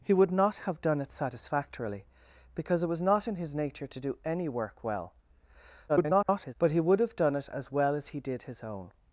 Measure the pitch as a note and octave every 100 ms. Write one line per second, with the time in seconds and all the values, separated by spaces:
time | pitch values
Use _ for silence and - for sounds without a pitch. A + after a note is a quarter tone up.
0 | - F#3+ F#3+ F#3 G3+ - - D#3+ D#3+ D3
1 | C#3 - C3+ B2 - C#3+ C#3 - A2+ G2+
2 | - _ - - - - - F3 E3 E3
3 | F#3 G#3 A3+ F#3 E3 D3 D3 - C#3 C3+
4 | C3+ C3 E3 E3+ E3 A#2+ G#2+ - A2+ G2+
5 | E2+ _ _ _ _ - - - - D3
6 | D3+ F#3+ G3+ G3 - - E3 E3 E3 G3
7 | A3+ - D#3 C#3+ - C#3+ C3 C#3 C#3+ D3
8 | - C#3+ C3 B2+ - A#2 A2+ G2+ F2+ _
9 | _